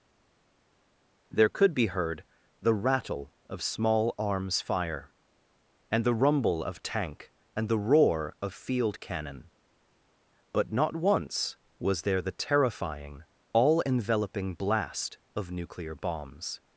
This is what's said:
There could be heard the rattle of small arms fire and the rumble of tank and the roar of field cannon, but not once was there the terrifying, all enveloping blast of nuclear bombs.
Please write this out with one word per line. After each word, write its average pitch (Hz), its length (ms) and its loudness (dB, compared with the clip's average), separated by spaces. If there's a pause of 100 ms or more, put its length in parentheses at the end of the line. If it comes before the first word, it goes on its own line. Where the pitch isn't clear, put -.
(1300)
There 107 140 6
could 190 260 4
be 127 120 4
heard 85 380 -2 (360)
the 113 140 4
rattle 101 600 -2 (140)
of 95 140 -8
small 110 560 2
arms 98 420 -2
fire 85 540 -4 (760)
and 113 140 2
the 123 100 4
rumble 113 480 2
of 87 220 -6
tank - 500 -6 (220)
and 110 140 -2
the 113 100 2
roar 101 640 4
of 98 120 -4
field 120 460 -2
cannon, 73 500 -8 (1040)
but 104 180 0
not 135 240 0
once 165 600 -2 (200)
was 95 240 0
there 95 200 0
the 87 100 -4
terrifying, 78 920 -2 (280)
all 147 300 4
enveloping 107 720 0
blast 98 640 -2 (180)
of 92 160 -6
nuclear 85 420 -8
bombs. 76 680 -8 (140)